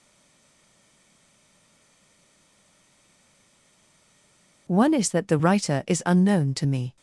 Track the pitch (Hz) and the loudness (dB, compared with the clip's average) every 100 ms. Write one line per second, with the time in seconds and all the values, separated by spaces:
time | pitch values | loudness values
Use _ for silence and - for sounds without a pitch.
0 | _ _ _ _ _ _ _ _ _ _ | _ _ _ _ _ _ _ _ _ _
1 | _ _ _ _ _ _ _ _ _ _ | _ _ _ _ _ _ _ _ _ _
2 | _ _ _ _ _ _ _ _ _ _ | _ _ _ _ _ _ _ _ _ _
3 | _ _ _ _ _ _ _ _ _ _ | _ _ _ _ _ _ _ _ _ _
4 | _ _ _ _ _ _ - 180 269 311 | _ _ _ _ _ _ -2 2 2 2
5 | 190 170 - 156 165 202 - 139 - 180 | 0 -4 0 0 2 0 -2 -4 -2 -4
6 | - 180 190 196 139 135 143 135 123 _ | 2 2 4 2 0 -2 -4 -4 -6 _